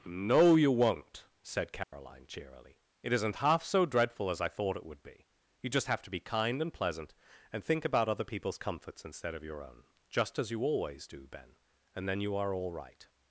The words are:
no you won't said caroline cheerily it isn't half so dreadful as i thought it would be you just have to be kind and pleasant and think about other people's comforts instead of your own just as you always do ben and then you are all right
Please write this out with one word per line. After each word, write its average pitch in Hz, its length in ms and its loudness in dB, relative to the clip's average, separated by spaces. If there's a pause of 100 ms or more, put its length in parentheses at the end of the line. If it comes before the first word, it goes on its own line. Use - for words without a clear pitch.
no 120 500 6
you 147 160 8
won't 117 560 2 (160)
said - 280 -4
caroline 67 540 -12
cheerily 67 540 -16 (240)
it 120 100 0
isn't 107 220 0
half 156 280 2
so 185 220 2
dreadful 120 460 2
as 82 100 -2
i 85 80 0
thought 98 260 -2
it 87 100 -8
would 78 180 -14
be - 240 -20 (340)
you 127 80 -4
just 127 160 0
have 120 160 -2
to - 80 -18
be 92 100 -4
kind 113 400 -2
and 160 140 -4
pleasant 80 400 -4 (400)
and 107 100 -6
think 160 220 0
about 120 240 2
other 107 160 0
people's 98 320 -6
comforts - 480 -8
instead 80 300 -8
of 76 80 -10
your 76 200 -10
own 62 200 -18 (260)
just - 300 -2
as 117 100 -4
you 113 140 -4
always 90 420 -2
do 69 220 -16
ben 65 280 -18 (400)
and 95 140 -4
then 98 100 -2
you 101 160 -2
are 101 160 -2
all 92 200 -4
right 71 360 -12 (240)